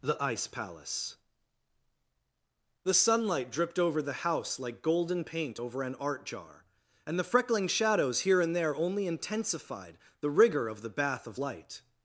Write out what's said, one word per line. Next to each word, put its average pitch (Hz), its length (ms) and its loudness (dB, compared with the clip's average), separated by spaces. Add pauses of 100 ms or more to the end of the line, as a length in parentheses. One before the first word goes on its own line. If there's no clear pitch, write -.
The 147 160 0
Ice 131 280 -2
Palace - 680 -8 (1700)
The 190 80 2
sunlight 202 580 2
dripped 165 260 0
over 165 240 2
the 135 240 -4
house 156 340 0
like 123 220 -8
golden 170 420 2
paint 160 380 -6
over 123 240 -6
an 127 140 -6
art 143 280 -4
jar, 80 380 -12 (420)
and 165 140 -2
the 175 60 -2
freckling 233 440 2
shadows 185 520 2
here 190 180 4
and 170 160 2
there 165 220 0
only 185 300 0
intensified 156 920 -6 (240)
the 147 80 0
rigor 147 400 6
of 107 140 -10
the 113 60 -6
bath 139 380 -2
of 117 140 -8
light. 123 420 -8 (240)